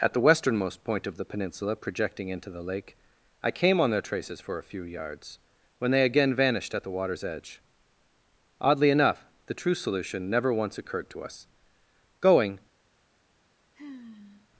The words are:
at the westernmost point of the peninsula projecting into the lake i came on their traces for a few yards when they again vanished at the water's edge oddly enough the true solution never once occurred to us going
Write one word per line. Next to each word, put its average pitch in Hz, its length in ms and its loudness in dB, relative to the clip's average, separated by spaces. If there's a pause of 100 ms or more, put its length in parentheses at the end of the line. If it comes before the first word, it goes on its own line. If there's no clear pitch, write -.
at 113 120 0
the 127 60 0
westernmost 117 640 2
point 104 220 -2
of 87 120 -8
the 95 80 -6
peninsula 101 500 -4
projecting 98 540 -4
into 92 200 -8
the 87 140 -10
lake 95 340 -6 (460)
i 117 80 0
came 185 280 2
on 135 120 4
their 104 100 2
traces 90 400 -6
for 92 160 -6
a 80 60 -8
few 92 200 -10
yards 80 540 -10 (400)
when 123 140 0
they 135 100 4
again 135 320 4
vanished 120 400 0
at 104 80 -2
the - 80 -10
water's 92 340 -4
edge 82 380 -10 (960)
oddly 143 300 4
enough 139 380 4 (180)
the - 80 -6
true 175 220 0
solution 95 520 -4
never 120 240 2
once 110 280 -2
occurred 92 320 -8
to 78 100 -10
us - 240 -12 (760)
going 117 420 4 (2000)